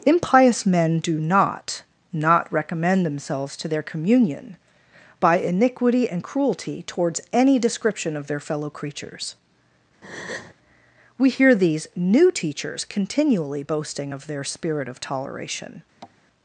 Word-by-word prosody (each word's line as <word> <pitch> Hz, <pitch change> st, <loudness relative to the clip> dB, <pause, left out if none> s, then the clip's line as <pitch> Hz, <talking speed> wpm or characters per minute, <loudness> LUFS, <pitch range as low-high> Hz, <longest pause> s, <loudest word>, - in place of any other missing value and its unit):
Impious 260 Hz, -6 st, +5 dB
men 165 Hz, -4 st, +3 dB
do 160 Hz, -1 st, -2 dB
not 190 Hz, +5 st, +1 dB, 0.3 s
not 165 Hz, 0 st, +3 dB
recommend 175 Hz, +4 st, 0 dB
themselves 140 Hz, -2 st, -5 dB
to 170 Hz, -, -6 dB
their 155 Hz, -1 st, -2 dB
communion 195 Hz, -, 0 dB, 0.6 s
by 170 Hz, -1 st, +5 dB
iniquity 245 Hz, +5 st, +1 dB
and 175 Hz, 0 st, -6 dB
cruelty 205 Hz, -, -3 dB
towards 170 Hz, -3 st, -2 dB
any 260 Hz, +3 st, +5 dB
description 220 Hz, -8 st, -1 dB
of 145 Hz, -1 st, -8 dB
their 145 Hz, 0 st, -5 dB
fellow 150 Hz, 0 st, -6 dB
creatures. 145 Hz, 0 st, -10 dB, 1.8 s
We 265 Hz, +1 st, +5 dB
hear 260 Hz, +1 st, +6 dB
these 165 Hz, -7 st, 0 dB
new 230 Hz, -, +5 dB
teachers 155 Hz, -, -5 dB
continually 200 Hz, -, -1 dB
boasting 145 Hz, -1 st, -6 dB
of 140 Hz, +2 st, -12 dB
their 140 Hz, -2 st, -7 dB
spirit 150 Hz, -2 st, -4 dB
of 125 Hz, -, -13 dB
toleration. 135 Hz, -1 st, -8 dB
170 Hz, 120 wpm, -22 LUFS, 150-230 Hz, 1.8 s, hear